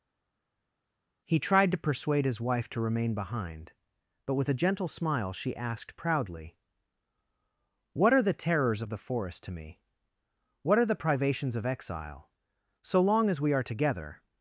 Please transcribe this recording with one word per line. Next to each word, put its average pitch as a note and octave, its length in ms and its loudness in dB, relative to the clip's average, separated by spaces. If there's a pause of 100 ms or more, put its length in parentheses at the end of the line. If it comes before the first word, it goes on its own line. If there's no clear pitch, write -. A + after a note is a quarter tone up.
(1200)
He D#3+ 160 2
tried G3 320 4
to E3+ 60 -2
persuade D3 480 0
his A#2 140 0
wife A#2+ 300 -2
to A#2 120 -2
remain A2+ 320 0
behind, F#2+ 580 -6 (540)
but C#3 80 -2
with C3+ 160 0
a C3 100 0
gentle F#3 280 0
smile C3+ 440 -2
she - 240 -6
asked A#2 400 -8
proudly:" F#2+ 640 -4 (1400)
What G3 180 4
are C4+ 80 6
the G3 160 2
terrors C3 460 2
of G#2+ 100 -6
the A2 80 -4
forest G#2 460 -6
to F#2+ 80 -8
me, D#2+ 300 -12 (840)
what G3+ 160 4
are A#3+ 60 4
the - 120 0
privations C#3 580 0
of G#2+ 80 -2
exile, D#2+ 680 -6 (500)
so - 200 2
long G#3+ 280 4
as D#3 100 0
we D3 140 2
are C3+ 80 2
together G#2+ 600 -2 (160)